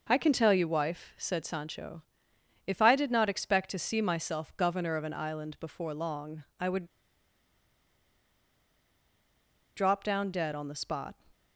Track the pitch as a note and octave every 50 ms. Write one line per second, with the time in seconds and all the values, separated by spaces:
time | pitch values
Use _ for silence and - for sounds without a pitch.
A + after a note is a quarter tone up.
0 | _ - A#3 C#4 - E4 C4 - A#3 G#3+ G3 F#3 F3 D#3 E3 D#3 D3 D#3+ E3+ -
1 | - - - - - - F#3 E3 - - F3 D3+ D3+ D#3 - - - D3 C#3+ D#3+
2 | - _ _ _ _ _ _ _ _ _ _ _ _ - F#3 - G#3+ A3+ C4+ C4+
3 | D4 B3 B3 A#3 A3 G3+ F#3+ - - _ G3+ F#3+ F#3+ - - F3 - - - A3
4 | A3 F#3 E3+ E3 - - E3 D#3 D#3+ - - - F#3 F3 E3+ F#3 F3 E3 D#3+ D#3
5 | D3+ D#3 D3+ D3+ D#3 D#3 D#3 D#3 D3+ D#3 D#3 _ - D#3 - - E3+ D#3+ D3 D3+
6 | E3 E3 D3+ D3 D3 D#3 D#3 D#3 C#3+ _ _ _ F3+ F#3 F3+ F#3+ F3 - _ _
7 | _ _ _ _ _ _ _ _ _ _ _ _ _ _ _ _ _ _ _ _
8 | _ _ _ _ _ _ _ _ _ _ _ _ _ _ _ _ _ _ _ _
9 | _ _ _ _ _ _ _ _ _ _ _ _ _ _ _ - G3 F#3+ G3+ G3
10 | - G#3+ G3+ G3 G3+ G3 E3+ F3+ E3 D#3 D3+ D3 D3 C#3+ D3 - - - D#3+ C#3
11 | C3+ - - _ _ - _ _ _ _ _